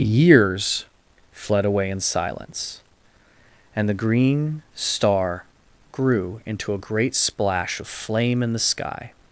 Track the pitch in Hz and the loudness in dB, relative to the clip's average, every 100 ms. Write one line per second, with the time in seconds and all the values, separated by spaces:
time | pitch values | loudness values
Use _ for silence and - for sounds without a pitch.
0 | 107 113 170 139 98 95 - - - _ | 2 4 10 10 8 0 -4 -6 -10 _
1 | _ _ _ - - 101 101 101 95 95 | _ _ _ -18 0 0 2 0 -2 -4
2 | - 90 87 - - - - - _ _ | -4 -4 -4 -8 -14 -12 -14 -14 _ _
3 | _ _ _ _ _ _ _ 110 104 101 | _ _ _ _ _ _ _ -2 -2 0
4 | 110 117 131 143 151 156 _ - - - | 0 2 2 2 -2 -6 _ -10 -8 0
5 | 107 98 92 90 - _ _ _ _ - | 2 2 -2 -6 -12 _ _ _ _ -2
6 | 131 113 90 107 - 107 - 101 - 110 | 0 0 -2 -8 -8 -8 -4 -6 -4 -2
7 | 127 - - - 101 92 87 - - - | -2 -2 -4 -2 -2 0 -4 -8 -10 -12
8 | - 110 120 123 120 113 - - - - | -4 -2 0 0 -2 -2 -4 -4 -8 -10
9 | 127 _ _ | -16 _ _